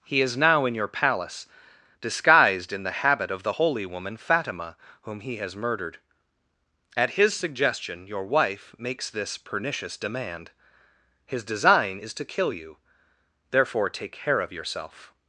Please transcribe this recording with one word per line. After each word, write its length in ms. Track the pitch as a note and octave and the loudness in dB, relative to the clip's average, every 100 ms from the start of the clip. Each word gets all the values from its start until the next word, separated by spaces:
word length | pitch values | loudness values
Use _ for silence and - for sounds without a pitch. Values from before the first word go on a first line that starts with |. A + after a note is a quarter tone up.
He 180 | - C#3 | 0 2
is 140 | C3 | 2
now 300 | B2 D#3+ D#3 | 4 4 4
in 100 | C3 | 2
your 120 | A2+ G#2 | 0 -4
palace, 600 | - C#3 G#2+ F2 - - - - - _ _ | 0 0 0 -4 -10 -16 -20 -20 -20 _ _
disguised 720 | A#2 - - D#3+ A#2 F#2+ F2+ | -6 2 8 10 8 4 -4
in 120 | G2 | -6
the 80 | F#2+ | -6
habit 380 | - C#3 C3+ F#2 | 0 2 2 0
of 140 | F#2+ | -2
the 100 | G#2 | -2
holy 340 | G2+ E3 A#2+ | 2 2 2
woman 300 | F#2+ F2+ F#2+ | -4 -6 -8
Fatima, 600 | A2+ - E3 C3+ F2+ E2+ - - - | -10 0 2 2 -8 -10 -12 -20 -16
whom 180 | - G#2+ | -12 -10
he 180 | B2 A2+ | -8 -6
has 180 | G2 | -8
murdered; 420 | F#2+ A#2 A2 E2+ - _ _ _ _ _ _ _ _ _ | -4 -4 -4 -6 -12 _ _ _ _ _ _ _ _ _
at 160 | - B2 | 0 0
his 240 | - G#3 | 4 2
suggestion 720 | - E3+ B2 C3+ - - F2 F#2+ | 2 -6 0 0 0 -10 -12 -8
your 180 | G2+ | -8
wife 480 | G2 D3 A2+ G2+ - - | 0 2 2 -2 -14 -10
makes 320 | A#2+ C3 - | -8 -8 -8
this 280 | G#2+ G2+ - | -6 -6 -8
pernicious 600 | - G2+ B2 - F#2 - | -6 -6 -4 -6 -8 -6
demand. 540 | G#2 B2 G#2+ E2+ - _ _ _ _ _ _ _ | -6 -4 -8 -10 -14 _ _ _ _ _ _ _
His 180 | _ B2+ | _ -8
design 560 | G#2+ G#2+ D#3 F#3 G#2 F#2+ | -4 2 6 6 2 -6
is 160 | A2+ | -10
to 100 | - | -10
kill 280 | D3 - F3 | -8 -2 -2
you, 240 | F#2+ D#2+ D2+ _ _ _ _ _ _ _ | -4 -12 -18 _ _ _ _ _ _ _
therefore 380 | C3 C3 A#2 G2 | 0 2 0 -2
take 240 | - G#2 | -4 -12
care 280 | - - B2+ | -6 0 0
of 120 | F2+ | 0
yourself." 600 | E2+ D#2 F2+ D#2 - - _ | -6 -8 -8 -10 -16 -20 _